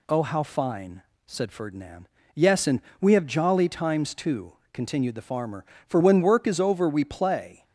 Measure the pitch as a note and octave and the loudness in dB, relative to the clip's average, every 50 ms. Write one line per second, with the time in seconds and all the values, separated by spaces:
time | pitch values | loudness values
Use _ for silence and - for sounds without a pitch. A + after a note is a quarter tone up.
0 | _ - D3+ D#3+ D#3 A#2+ D#3+ D#3 D3 - - D3+ C3+ B2+ A2+ G2 F#2+ F#2 F2 F#2 | _ 0 -2 0 0 -2 -4 -4 -6 -4 -4 -4 -4 -4 -6 -8 -12 -14 -16 -18
1 | _ _ _ _ _ _ - - B2 G2 - - A2 G#2 F#2+ G2 F#2+ E2 E2+ E2+ | _ _ _ _ _ _ -8 -8 -8 -8 -8 -12 -12 -12 -12 -14 -16 -16 -18 -20
2 | F2+ _ _ _ _ _ _ D3+ D#3+ F#3+ G3 F3+ - D#3 C3 A#2 _ - _ _ | -20 _ _ _ _ _ _ 2 2 2 4 2 2 0 0 0 _ -10 _ _
3 | F#3+ G3 G#3+ G3+ E3 C3 A#2 D#3+ D#3+ F3+ F#3+ F#3 F3+ E3+ - - E3+ D#3+ D#3 D#3 | 4 4 4 4 4 0 -4 0 0 2 2 2 0 -2 -2 -4 -4 -2 -2 -2
4 | D3 - - - - E3 C#3+ G#2+ F2+ E2+ _ _ _ _ - - B2 - - C#3+ | -4 -4 -8 -8 -6 -4 -4 -4 -6 -12 _ _ _ _ -10 -8 -8 -4 -2 -2
5 | B2+ B2 A2+ A2 - - C3 B2 A#2+ A2+ G2+ F#2+ - _ - - _ _ - E3+ | -2 -2 -4 -8 -10 -8 -8 -8 -8 -8 -12 -14 -16 _ -20 -20 _ _ 2 6
6 | E3 F#3+ G3 F#3+ E3+ F#3+ A3 A#3+ - A#3+ F#3 D#3 F#3 G3 G3+ F3 F3+ D#3+ C#3+ D3+ | 6 8 6 6 6 4 2 4 2 -2 0 0 0 0 0 0 0 0 0 0
7 | C#3+ - - - F#3+ F#3+ F3+ B2 F2+ F2 F#2 _ _ _ | -2 -2 -4 -4 -2 -2 -2 -4 -6 -12 -20 _ _ _